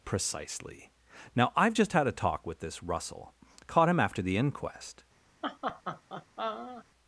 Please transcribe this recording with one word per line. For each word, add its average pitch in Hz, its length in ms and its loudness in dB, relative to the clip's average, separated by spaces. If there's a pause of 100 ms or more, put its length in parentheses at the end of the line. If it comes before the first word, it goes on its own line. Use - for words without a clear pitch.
"Precisely. - 840 -6 (440)
Now, 123 200 4
I've 220 200 4
just 220 200 2
had 151 140 4
a 113 40 2
talk 82 360 -2
with 82 140 -6
this - 240 -8
Russell - 500 -6 (320)
caught 165 240 6
him 175 100 4
after 104 220 0
the 92 160 2
inquest. - 680 -4 (2000)